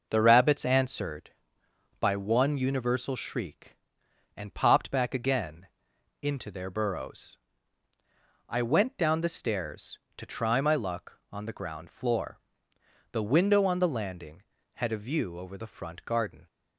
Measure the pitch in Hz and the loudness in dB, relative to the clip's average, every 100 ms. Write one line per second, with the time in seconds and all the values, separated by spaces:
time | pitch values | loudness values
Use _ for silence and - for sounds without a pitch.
0 | _ 110 113 120 131 143 127 131 131 - | _ 4 8 8 8 2 2 2 2 -2
1 | 90 76 - _ _ _ _ _ _ _ | -4 -6 -14 _ _ _ _ _ _ _
2 | 104 101 98 117 139 143 127 135 120 123 | 0 0 2 2 2 2 0 0 0 -2
3 | - 131 - 127 87 - - _ _ _ | -2 -6 -4 -6 -6 -10 -20 _ _ _
4 | _ _ _ - 104 - 123 139 - 135 | _ _ _ -14 -12 0 4 4 4 -2
5 | 123 127 123 131 80 80 92 _ _ _ | -2 -2 0 -2 -2 -10 -20 _ _ _
6 | _ _ 143 143 - 92 95 95 104 82 | _ _ -4 -4 -6 -8 -6 -2 -2 -2
7 | 67 - - - _ _ _ _ _ _ | -6 -10 -16 -20 _ _ _ _ _ _
8 | _ _ _ _ _ 120 120 156 247 - | _ _ _ _ _ -4 2 2 2 0
9 | 160 160 165 - 120 101 78 - - - | 0 2 0 -2 -2 -2 -4 -8 -10 -12
10 | _ - - - 113 123 147 156 98 87 | _ -16 -12 -4 0 2 2 0 0 -4
11 | - - _ 104 107 110 90 78 85 - | -10 -20 _ -8 -8 -6 -8 -8 -12 -4
12 | 123 117 80 - _ _ _ _ _ _ | 0 0 -2 -10 _ _ _ _ _ _
13 | _ 110 107 151 196 202 196 180 180 123 | _ -4 2 2 4 4 2 2 0 0
14 | 98 90 78 82 _ _ _ - 117 107 | -4 -6 -12 -14 _ _ _ -6 -4 -4
15 | 107 156 98 85 90 95 107 - 85 85 | -2 -2 -2 -6 -8 -10 -10 -8 -10 -10
16 | - 117 104 78 - _ _ | -4 -2 -2 -8 -20 _ _